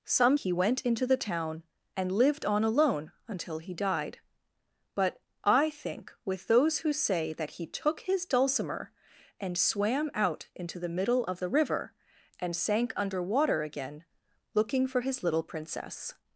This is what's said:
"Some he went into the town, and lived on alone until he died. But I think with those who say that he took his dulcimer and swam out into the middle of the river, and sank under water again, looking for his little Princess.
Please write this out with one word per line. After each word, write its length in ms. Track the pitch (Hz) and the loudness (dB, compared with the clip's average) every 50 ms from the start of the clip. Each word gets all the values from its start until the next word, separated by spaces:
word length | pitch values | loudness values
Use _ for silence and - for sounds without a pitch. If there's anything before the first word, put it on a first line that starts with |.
| _ | _
"Some 320 | - - - 254 254 285 | -2 2 4 6 4 4
he 160 | 285 - 190 | 4 2 0
went 320 | 175 170 180 214 254 - - | 2 2 2 2 2 0 0
into 220 | 247 233 220 254 | -2 0 0 2
the 100 | 247 262 | 2 2
town, 460 | 254 - 214 180 170 165 160 156 160 - _ _ _ _ _ _ | 0 2 -4 -4 -2 -4 -4 -6 -8 -12 _ _ _ _ _ _
and 160 | 190 185 185 | -4 -2 0
lived 340 | 190 208 254 285 285 - - | 4 4 4 4 4 0 0
on 180 | 214 208 208 | 0 2 2
alone 480 | 220 220 220 269 311 269 175 147 156 151 _ _ _ | 2 2 4 4 4 4 2 -2 -4 -8 _ _ _
until 320 | - 214 175 - - 160 160 | -8 -8 -8 -6 -6 -8 -8
he 140 | 160 190 | -6 -8
died. 460 | 175 170 202 196 180 156 151 - - - _ _ _ _ _ _ _ _ _ _ _ _ _ _ _ | -6 -2 -2 0 0 -2 -4 -6 -10 -14 _ _ _ _ _ _ _ _ _ _ _ _ _ _ _
But 260 | - 190 185 - - _ _ _ _ | 2 2 2 0 -4 _ _ _ _
I 280 | - 202 220 262 311 311 | 2 4 6 6 4 2
think 420 | - - - 175 156 - - - - _ _ | -2 -6 -8 -8 -6 -6 -12 -16 -20 _ _
with 220 | 196 190 185 - | -4 -4 -4 0
those 320 | - 226 240 285 320 311 - | 4 4 6 6 4 0 0
who 140 | - 302 | 0 -2
say 400 | 285 - - - 190 165 160 160 | 0 0 0 0 0 0 0 -2
that 180 | 160 - 160 - | -4 -4 -6 -6
he 160 | - - 170 | -4 -8 -8
took 340 | - - - - 302 330 - | -8 -8 -2 -2 -2 -2 -2
his 240 | - - 381 359 - | -2 -2 -2 -2 0
dulcimer 680 | _ - 247 269 262 - - 190 147 160 - 196 - _ _ _ _ - - - - _ _ | _ 2 2 2 2 2 -2 -2 -2 -4 -6 -8 -12 _ _ _ _ -20 -20 -20 -20 _ _
and 160 | 202 185 180 | -6 -4 -2
swam 540 | - - - - 208 202 214 254 277 311 302 - | 0 -2 0 0 0 0 0 0 0 -2 -2 0
out 340 | 214 214 180 156 - - _ _ | 0 0 0 0 -4 -10 _ _
into 240 | - 175 170 - 175 | -8 -8 -8 -6 -6
the 100 | 170 170 | -4 -2
middle 360 | 170 175 196 226 247 254 226 | -2 0 0 2 2 0 0
of 160 | - 185 - | -2 -4 -4
the 100 | 180 180 | -4 0
river, 440 | 208 302 311 - 156 104 - - _ _ _ _ _ _ _ _ _ - | 2 2 2 2 0 -2 -4 -6 _ _ _ _ _ _ _ _ _ -6
and 160 | 185 175 175 | -4 -4 -2
sank 380 | - - - 208 226 240 240 - | -2 0 0 2 0 0 -2 -2
under 260 | - 202 196 190 185 | -4 -2 -2 -2 -2
water 400 | 180 180 214 269 311 285 185 156 | -2 0 2 2 2 2 0 0
again, 420 | 151 151 - 147 135 135 151 151 - _ _ _ _ _ _ _ _ _ _ | -2 -4 -6 -8 -8 -8 -10 -12 -16 _ _ _ _ _ _ _ _ _ _
looking 320 | 220 220 220 - 262 262 | 0 0 2 2 0 0
for 140 | 262 - 247 | 2 0 0
his 220 | 240 262 262 - | 0 0 -4 0
little 200 | - 175 156 160 | -2 0 0 0
Princess. 720 | 160 - - 156 156 - - - - - - - - - - _ _ _ _ | -2 -2 -8 -8 -8 -6 -8 -8 -8 -10 -12 -12 -12 -14 -14 _ _ _ _